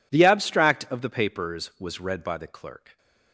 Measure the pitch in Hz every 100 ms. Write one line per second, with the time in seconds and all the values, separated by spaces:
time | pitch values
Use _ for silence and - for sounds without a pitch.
0 | _ 147 175 208 - 185 156 143 - 123
1 | 123 - 104 - 85 85 - _ 90 82
2 | 92 95 78 80 80 - 76 - _ _
3 | _ _ _